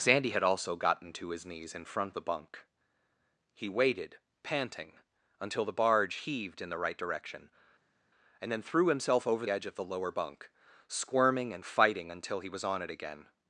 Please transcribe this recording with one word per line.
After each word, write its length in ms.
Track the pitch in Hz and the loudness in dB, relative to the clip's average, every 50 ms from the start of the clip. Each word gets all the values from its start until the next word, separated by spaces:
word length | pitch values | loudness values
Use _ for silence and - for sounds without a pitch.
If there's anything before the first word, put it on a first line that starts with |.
Sandy 300 | - 123 123 143 131 120 | 6 6 4 4 4 2
had 100 | 101 101 | 2 4
also 340 | 92 92 95 95 - 95 87 | 4 4 4 2 0 -4 -4
gotten 380 | 85 87 87 90 - 87 85 82 | 2 2 2 2 2 -4 -14 -12
to 160 | - 92 87 | -10 -8 -6
his 160 | 85 85 82 | -8 -8 -8
knees 300 | 90 85 80 82 82 - | -12 -12 -12 -12 -12 -12
in 100 | 87 82 | -12 -12
front 320 | - - 110 98 98 - | -6 -4 -4 -4 -2 -4
the 80 | 87 | -6
bunk. 420 | 80 - 85 78 76 _ - - - _ _ _ _ _ _ _ _ _ _ _ _ _ _ _ _ _ _ | -4 -4 -4 -4 -6 _ -20 -20 -20 _ _ _ _ _ _ _ _ _ _ _ _ _ _ _ _ _ _
He 140 | - 113 | -8 -8
waited, 480 | 101 92 113 131 135 117 92 82 78 - - _ _ _ _ | -4 2 4 4 4 2 0 -6 -10 -12 -20 _ _ _ _
panting, 520 | - - 160 143 131 117 - - 80 87 - - _ _ _ _ _ _ _ _ | -8 -4 -2 -2 -2 -4 -6 -12 -14 -14 -16 -20 _ _ _ _ _ _ _ _
until 240 | 98 101 - 113 107 | -8 -4 -2 -2 -2
the 80 | 104 92 | -2 0
barge 400 | 117 113 113 113 107 101 92 - - - | 2 4 6 6 6 4 2 -2 -8 -6
heaved 380 | 160 147 123 101 92 - - | -6 -6 -4 -6 -8 -8 -10
in 80 | 95 87 | -8 -6
the 80 | 85 | -4
right 200 | 85 87 87 85 | -2 -2 -4 -2
direction, 520 | - 90 87 82 76 - - - 71 - - _ _ _ _ _ _ _ _ _ _ _ _ _ _ _ _ _ _ | -4 -4 -4 -4 -4 -6 -10 -14 -14 -16 -20 _ _ _ _ _ _ _ _ _ _ _ _ _ _ _ _ _ _
and 100 | - 113 | -4 -4
then 100 | 117 113 | -4 -4
threw 280 | 110 - - 165 180 175 | -4 0 2 4 4 4
himself 400 | 147 135 - - 127 123 - 123 | 2 2 4 4 4 4 4 2
over 180 | 113 113 117 107 | 0 0 2 -2
edge 160 | 101 101 - | -2 -2 -2
of 80 | 98 - | -6 -6
the 100 | - 95 | -6 -4
lower 280 | 90 95 92 92 90 | -4 -2 -2 -2 -2
bunk, 400 | 87 98 85 73 71 _ - - _ _ _ - - - _ | -2 -2 -4 -4 -8 _ -20 -20 _ _ _ -20 -20 -20 _
squirming 640 | _ - - - - - 131 131 131 131 127 123 120 | _ -6 -6 -6 0 4 6 6 6 6 4 -2 -4
and 140 | 95 90 92 | -6 -8 -10
fighting 460 | - - - 110 107 104 95 85 82 | -2 6 6 6 6 6 0 -8 -10
until 280 | 87 90 - - 107 95 | -10 -10 -6 -4 -4 -4
he 100 | 92 95 | -4 -6
was 140 | 87 95 101 | -8 -4 -2
on 200 | 98 95 92 90 | -2 -2 -2 -2
it 80 | 82 | -6
again. 380 | 82 78 - 76 73 73 73 - _ _ _ | -6 -8 -8 -10 -10 -12 -16 -20 _ _ _